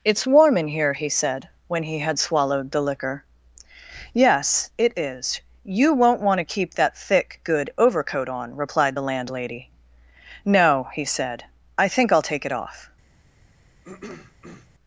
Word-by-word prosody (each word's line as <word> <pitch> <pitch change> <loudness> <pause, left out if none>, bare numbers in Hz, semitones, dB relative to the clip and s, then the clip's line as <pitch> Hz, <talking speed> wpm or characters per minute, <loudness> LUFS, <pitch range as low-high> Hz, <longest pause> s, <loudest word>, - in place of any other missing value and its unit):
"It's 215 +2 +2
warm 290 0 +7
in 160 -3 -1
here," 150 -1 0
he 150 +2 -5
said, 135 -1 -1 0.2
when 170 -2 -3
he 155 0 -6
had 155 0 -2
swallowed 140 -3 0
the 150 - 0
liquor. 140 -1 -5 0.9
"Yes, 235 - +3
it 235 +1 0
is. 130 -2 -4 0.2
You 250 +11 +2
won't 245 -4 +3
want 195 -2 +2
to 170 +3 -5
keep 185 -4 -3
that - - 0
thick - - 0
good 155 -4 -1
overcoat 155 - +1
on," 125 -2 -8
replied 140 -1 0
the 140 - -5
landlady. 125 -2 -6 0.8
"No," 165 -11 +4
he 150 -2 -6
said, 125 -2 -4 0.3
"I 195 - +5
think 235 +2 +1
I'll 155 - +3
take 150 -2 -4
it - - -4
off." - - -9
150 Hz, 150 wpm, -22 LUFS, 135-200 Hz, 0.9 s, warm